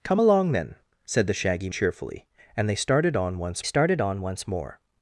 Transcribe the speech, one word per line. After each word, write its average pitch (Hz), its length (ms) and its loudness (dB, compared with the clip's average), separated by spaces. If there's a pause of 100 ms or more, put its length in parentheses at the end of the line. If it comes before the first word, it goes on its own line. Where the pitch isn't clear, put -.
"Come 190 160 2
along, 196 360 6
then," 80 220 -2 (300)
said 107 220 2
the 101 60 0
shaggy 92 360 -2
cheerfully; - 560 -4 (300)
and 107 120 0
they 104 80 0
started 151 400 2
on 92 220 0
once 87 280 -6
started 160 380 0
on 98 200 -2
once 92 260 -6
more. 87 340 -6 (200)